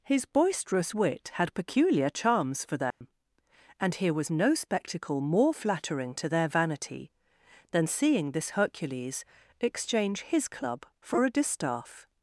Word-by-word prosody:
His 275 -2 +1
boisterous 230 - +2
wit 210 -4 -1
had 175 0 0
peculiar 195 - +3
charms 150 - +1
for - - -4
them; 125 -3 -4 0.7
and 190 -2 +1
here 170 -2 0
was 155 0 -2
no 200 - +4
spectacle 175 - -3
more 210 - +4
flattering 155 - -3
to 160 - -3
their 165 0 +2
vanity, 150 - -2 0.6
than 165 -2 +3
seeing 270 - +2
this 160 +2 -3
Hercules 135 -10 -2 0.3
exchange 220 -4 0
his 320 -5 0
club 120 +2 -7 0.2
for 255 - +2
a 265 - +3
distaff. 290 +4 -2
175 Hz, 135 wpm, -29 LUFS, 145-235 Hz, 0.7 s, no